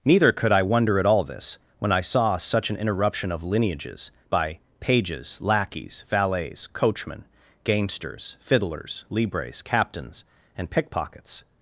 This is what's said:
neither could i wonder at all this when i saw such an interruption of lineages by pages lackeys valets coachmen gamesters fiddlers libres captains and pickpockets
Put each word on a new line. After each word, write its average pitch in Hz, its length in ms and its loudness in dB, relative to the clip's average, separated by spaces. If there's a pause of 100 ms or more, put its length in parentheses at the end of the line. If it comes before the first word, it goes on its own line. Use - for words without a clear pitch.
neither 160 280 8
could 110 200 2
i 98 120 6
wonder 107 360 2
at 92 60 2
all 101 180 4
this - 360 -8 (180)
when 104 140 0
i 92 100 4
saw 110 360 2
such - 340 0
an 104 60 -4
interruption 101 540 -2
of 82 120 -6
lineages 90 640 -2 (200)
by 80 300 0 (200)
pages 87 640 0
lackeys 95 640 -2
valets 95 600 -2
coachmen - 580 -2 (400)
gamesters 101 760 -2
fiddlers 95 720 -2
libres 92 520 -2
captains - 640 -2 (320)
and 90 140 -6
pickpockets - 760 -4 (180)